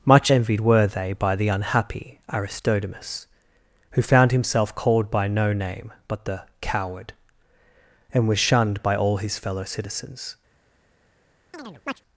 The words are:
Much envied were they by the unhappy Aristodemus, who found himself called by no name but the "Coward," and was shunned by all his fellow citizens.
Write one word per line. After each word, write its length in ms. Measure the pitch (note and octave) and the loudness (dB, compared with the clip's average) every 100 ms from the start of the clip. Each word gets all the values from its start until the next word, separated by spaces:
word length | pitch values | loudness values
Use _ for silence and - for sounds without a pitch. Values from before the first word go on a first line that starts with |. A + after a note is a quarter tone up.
Much 260 | - C#3 - | 8 6 8
envied 320 | C3 A2+ G#2+ | 2 2 2
were 260 | A2+ A2+ G#2 | 4 4 4
they 260 | G2 F#2 | 0 -6
by 220 | G2 G2 | -2 -2
the 140 | F#2+ G#2 | 0 0
unhappy 720 | G2 G2+ B2 G#2+ - - - - | 0 0 -2 -2 -10 -12 -20 -8
Aristodemus, 920 | A2 G2+ - - G#2 F#2 E2+ - - - _ _ _ _ _ _ | -8 -6 -4 0 0 -2 -12 -12 -14 -14 _ _ _ _ _ _
who 100 | - | -4
found 280 | - C3 B2+ | 4 4 6
himself 440 | B2+ A#2+ A#2+ G#2+ | 2 0 -2 -2
called 360 | - A#2+ A2+ G#2+ | -2 0 2 0
by 160 | G#2+ G2+ | -2 -2
no 260 | G#2 G#2+ | 0 0
name 400 | G2+ F#2 F#2 A2 - - | -2 -4 -8 -14 -20 -10
but 180 | G#2+ | -8
the 180 | - F#2 - _ | -6 -8 -12 _
"Coward," 540 | - G#2+ F#2 F#2 G2 - _ _ _ _ _ _ _ _ _ | -4 -4 -4 -10 -16 -20 _ _ _ _ _ _ _ _ _
and 140 | B2+ A2 | 0 2
was 100 | G#2+ | 0
shunned 420 | - B2 G#2+ G2+ | 2 2 2 0
by 140 | G2+ | -2
all 220 | G2+ G2+ G#2 | 0 0 0
his 220 | G#2 - | -4 -6
fellow 260 | - F#2+ | -6 -6
citizens. 720 | F#2+ - G2+ - C#3 B2+ - - _ _ _ _ _ _ _ _ _ _ _ E4+ A#3+ C#3 - C#4 _ | -6 -8 -8 -10 -12 -14 -16 -16 _ _ _ _ _ _ _ _ _ _ _ -18 -16 -12 -12 -12 _